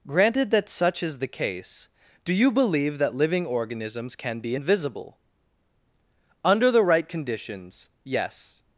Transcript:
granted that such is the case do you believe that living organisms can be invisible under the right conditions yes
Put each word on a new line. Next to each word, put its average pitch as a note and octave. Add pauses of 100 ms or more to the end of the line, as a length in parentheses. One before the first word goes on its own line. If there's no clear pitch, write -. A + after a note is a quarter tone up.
granted G#3+
that G#3
such -
is D3+
the C3
case G2 (380)
do F3
you A#3
believe D#3
that C3+
living D#3+
organisms A#2
can A#2
be A#2
invisible C#3+ (1300)
under A3
the A3+
right E3
conditions A2 (160)
yes - (140)